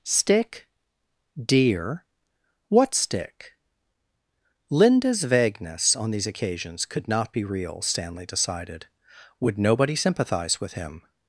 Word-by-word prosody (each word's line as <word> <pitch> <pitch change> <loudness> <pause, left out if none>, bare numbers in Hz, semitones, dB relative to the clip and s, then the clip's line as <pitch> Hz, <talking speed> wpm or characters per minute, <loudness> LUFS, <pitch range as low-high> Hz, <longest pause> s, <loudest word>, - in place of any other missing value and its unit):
"Stick, 225 +3 +2 0.7
dear? 130 - +1 0.6
What 250 +5 +5
stick?" - - -3 1.2
Linda's 240 - +4
vagueness 105 - +2
on 110 0 -5
these 105 -1 -3
occasions 85 -5 -5
could - - -8
not 110 +1 -2
be 115 -4 -4
real, 95 -5 -7
Stanley 85 +1 -3
decided. - - -4 0.5
Would 115 -5 -1
nobody 115 +9 +2
sympathize 150 - -1
with - - -8
him? 80 +3 -11
110 Hz, 105 wpm, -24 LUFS, 90-150 Hz, 1.2 s, What